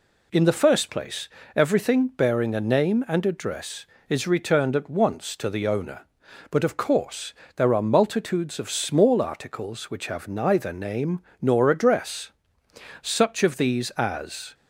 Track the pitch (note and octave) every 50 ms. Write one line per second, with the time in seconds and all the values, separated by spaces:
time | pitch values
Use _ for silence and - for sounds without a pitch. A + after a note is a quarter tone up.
0 | _ _ _ _ _ _ - E3 E3 E3+ E3 - - D#4 C4+ - - - - -
1 | C2+ - - - - - - - - - _ - D#3 D3 G3+ G3+ G#3 - B3+ B3+
2 | C4 B3+ - - C3 B2 A#2 A#2 A#2 A2+ A2 G#2+ G#2 A2 B2+ C#3 D3+ E3+ G#3 A#3
3 | C4 - D#3+ F3+ F3+ G3 E3+ - - G#2+ D#2 C2+ - - - - - _ _ _
4 | _ _ D3 C3+ - F3 F3+ E3 - - E3+ D3+ C#3 C3 B2+ C#3+ C#3+ - C#3+ F#3+
5 | A3 D#3 - - - - - - - G#2+ G2 G#2+ G#2 G#2 G#2+ G#2 F2+ C#2+ C2+ -
6 | - _ _ _ _ - - - - - - D3 D#3+ D#3+ - - - - C#4+ -
7 | - - - - - - - _ - - _ - C3 B2 A#2+ G#2 G#2 G#2+ A#2+ E3+
8 | G#3+ - - A3+ - - F#3+ F3 E3+ D3+ - - A2+ - - - - - D3 D3+
9 | G3 C4 B3+ G3+ A2 E2 D#2+ - - - - - G#2 G2 A2+ - - - A2+ -
10 | - - F#2 E2+ - G2+ G2 G#2+ A#2+ F3 G3+ F3+ - F#2 E2+ F2+ G2 G2+ G#2 A#2
11 | C#3 E3 F3+ F3 _ _ _ _ - B2+ B2 A#2 B2 C#3 D#3 D#3+ A3+ B3 A3+ -
12 | - - - - - - _ _ _ _ _ _ _ _ _ - - - - -
13 | - - - - A3+ A3 A3 - G3 F3 C#3+ - C#3+ B2+ B2 A#2+ A#2+ - - -
14 | B2 G#2 E2+ D2 D2+ D#2+ - - - - - _ _